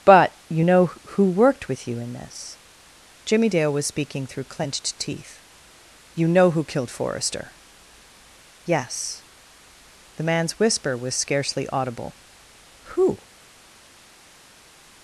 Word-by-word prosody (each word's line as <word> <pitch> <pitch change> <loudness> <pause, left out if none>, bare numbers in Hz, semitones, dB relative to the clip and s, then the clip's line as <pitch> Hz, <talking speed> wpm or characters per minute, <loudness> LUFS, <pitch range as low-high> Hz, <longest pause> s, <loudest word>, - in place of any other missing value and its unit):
"But 190 -3 +9
you 165 -1 +1
know 180 0 +5 0.2
who 200 -2 +2
worked 255 +9 +4
with 130 -1 -7
you 120 -1 -6
in 120 +1 -9
this." - - -13 0.7
Jimmie 225 +1 +3
Dale 155 -5 +2
was 145 0 -2
speaking 140 -3 -4
through 135 0 -10
clenched 150 -2 -5
teeth. - - -9 0.7
"You 165 0 +1
know 180 +1 +6
who 160 -1 -1
killed 135 -5 -5
Forrester." - - -4 1.1
"Yes." - - -3 0.9
The 155 - -7
man's 165 0 -1
whisper 180 - +2
was 125 +1 -5
scarcely 140 -1 -1
audible. 130 -3 -5 0.7
"Who?" 370 0 0
160 Hz, 115 wpm, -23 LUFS, 135-180 Hz, 1.1 s, But